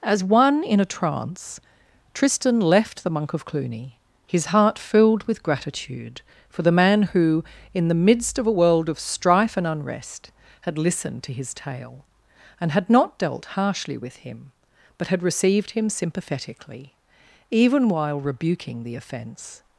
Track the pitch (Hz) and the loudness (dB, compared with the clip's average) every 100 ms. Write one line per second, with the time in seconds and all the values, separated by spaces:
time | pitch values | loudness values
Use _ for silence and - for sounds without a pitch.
0 | - 202 185 220 269 294 339 202 190 - | 0 -2 4 4 6 2 2 0 0 -2
1 | 165 139 117 180 - - _ _ _ _ | -4 -4 -8 -10 -16 -18 _ _ _ _
2 | _ - 277 - 262 233 175 190 220 - | _ -2 0 2 0 2 4 4 2 -6
3 | 180 160 151 160 - 151 127 113 131 _ | -6 -4 -4 -8 -6 -6 -6 -8 -12 _
4 | _ _ _ 175 156 214 208 - - 214 | _ _ _ -2 2 4 4 2 2 4
5 | 220 220 - 220 - 139 - - - 123 | 6 4 -2 -4 -2 -2 -4 -10 -12 -12
6 | 117 123 _ _ _ - 170 175 185 208 | -12 -16 _ _ _ 0 2 6 6 4
7 | 196 185 165 160 - - - 185 170 165 | 2 2 2 2 -2 -20 -8 -2 0 4
8 | 185 240 240 - 226 202 170 165 165 151 | 4 4 0 -2 -2 2 4 4 0 -6
9 | - - 185 180 226 - 165 156 135 120 | -8 -2 4 4 4 -2 -4 -4 -8 -10
10 | - - - _ _ _ - 151 165 - | -12 -20 -20 _ _ _ -8 -2 -2 -2
11 | 156 131 - 135 131 - 147 123 120 127 | -8 -10 -10 -10 -10 -10 -12 -12 -14 -18
12 | _ _ _ _ - _ 170 147 180 233 | _ _ _ _ -20 _ -2 -2 4 4
13 | 349 _ 165 127 - - 196 190 - 123 | 4 _ -6 -6 -8 -4 -2 -4 -8 -10
14 | 120 - 127 117 135 _ _ _ _ _ | -10 -14 -16 -16 -18 _ _ _ _ _
15 | 170 185 180 - 190 202 196 226 220 - | -4 0 0 0 2 2 -2 -4 -4 -4
16 | 170 185 - 139 - - - 123 139 _ | -6 -6 -8 -8 -8 -18 -18 -18 -20 _
17 | _ _ _ _ _ 226 240 277 240 165 | _ _ _ _ _ 2 4 4 2 0
18 | 151 147 139 131 165 175 - 120 117 123 | -2 -4 -6 -4 -2 -2 -6 -10 -10 -12
19 | - 123 113 - - - _ | -12 -12 -12 -16 -20 -20 _